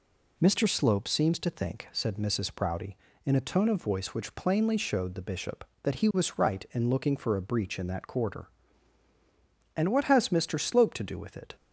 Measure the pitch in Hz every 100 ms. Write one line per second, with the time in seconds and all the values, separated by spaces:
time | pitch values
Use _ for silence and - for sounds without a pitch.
0 | _ _ _ _ 170 - 214 - 131 101
1 | - - 156 165 170 - - - - -
2 | 113 101 104 - 98 - 90 85 98 -
3 | _ _ - 135 135 185 220 202 110 95
4 | - 113 - - 180 202 220 220 - 95
5 | 92 92 92 90 - - - _ 139 139
6 | 214 185 165 - 160 95 - 120 120 131
7 | 147 139 120 98 92 120 92 - 90 92
8 | - 127 117 - - _ _ _ _ _
9 | _ _ _ _ _ _ _ - 165 254
10 | 277 269 - 165 - - - 247 226 -
11 | 98 87 90 - - - _